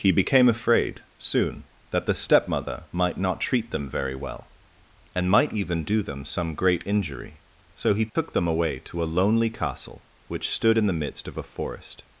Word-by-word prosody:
He 100 - +4
became 125 +8 +5
afraid, 115 0 +1 0.2
soon, - - +1 0.3
that - - -1
the - - +2
stepmother - - +3
might 90 0 0
not 95 -1 -1
treat 115 -2 0
them 70 -9 -4
very 65 0 -3
well, 65 - -8 0.7
and 90 0 0
might 100 - +4
even 90 -6 -2
do 105 +7 +1
them 70 -7 -7
some 80 0 -2
great 90 0 +2
injury, 100 -9 -3 0.3
so - - +2
he 110 +2 +1
took 155 +9 -3
them 85 - +1
away 80 0 0
to 85 -1 -4
a 80 - -3
lonely 110 +6 +3
castle 115 - -5 0.2
which - - -2
stood 115 0 +3
in 110 -2 +3
the 85 -5 0
midst 75 - -4
of - - -9
a - - -4
forest. - - -7
95 Hz, 185 wpm, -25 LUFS, 85-110 Hz, 0.7 s, became